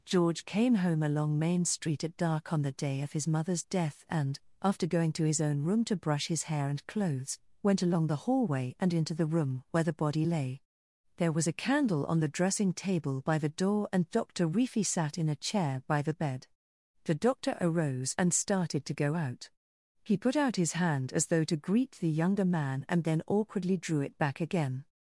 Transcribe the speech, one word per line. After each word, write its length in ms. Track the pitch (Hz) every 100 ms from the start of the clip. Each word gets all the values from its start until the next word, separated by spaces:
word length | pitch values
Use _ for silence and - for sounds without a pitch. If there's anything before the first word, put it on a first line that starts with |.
George 420 | - 190 170 160
came 300 | - 196 254
home 280 | 220 180 160
along 340 | 151 147 151 151
Main 260 | 160 180
Street 400 | 170 - 156 147
at 140 | 160 -
dark 340 | 170 156 -
on 120 | 156
the 80 | 139
day 300 | 131 143 135
of 100 | 143
his 160 | 156 160
mother's 360 | 156 160 175
death 420 | - 190 160 - -
and, 300 | 165 139 139 - -
after 260 | 190 202 170
going 260 | 170 165
to 120 | 156
his 140 | 156 151
own 240 | 151 143
room 220 | 151 220
to 100 | 226
brush 320 | 190 156 147 -
his 160 | 156
hair 260 | - 151 139
and 160 | 143 -
clothes, 500 | 214 190 131 135 - _ -
went 220 | 202 196
along 240 | 180 175 160
the 180 | 147
hallway 500 | - 262 214 135 127 -
and 160 | 190
into 180 | 170 156
the 140 | 160 160
room 360 | 165 139 127 _
where 140 | 165
the 100 | 165
body 320 | 156 151 151
lay. 380 | 165 165 127 135 _ _ _ _ _ -
There 160 | 170
was 160 | 156 160
a 40 |
candle 540 | - - 285 262 156 -
on 140 | 165
the 80 | 156
dressing 440 | - 185 - 196
table 500 | - 190 180 143 135
by 160 | 151 156
the 100 | 151
door 400 | - 190 208 208
and 180 | 190 170
Doctor 360 | 226 - - 165
Reefy 380 | 185 254 226
sat 340 | 190 185 151 175
in 100 | 156
a 80 | 147
chair 460 | - 214 151 131 -
by 140 | 147
the 120 | 147
bed. 320 | 151 151 131 - _ _ _ _ _
The 120 | - 151
doctor 420 | 226 262 - -
arose 540 | 175 170 151 127 131 -
and 160 | 180
started 520 | - - 196 165 151 -
to 80 |
go 220 | 147 147 170
out. 340 | 143 - - _ _ _ _ _
He 120 | - 208
put 200 | 247 294
out 200 | 277 190
his 180 | 165
hand 380 | 165 175 139 127
as 140 | 165 -
though 180 | 165
to 120 | 156 156
greet 360 | - 214 262
the 180 | - 165
younger 340 | 151 175 202
man 420 | 185 170 143 135 -
and 140 | 175
then 200 | 165 156 -
awkwardly 500 | 202 220 208 180 190
drew 240 | - 151
it 140 | 139 -
back 240 | 151 -
again. 440 | 160 180 139 131 - _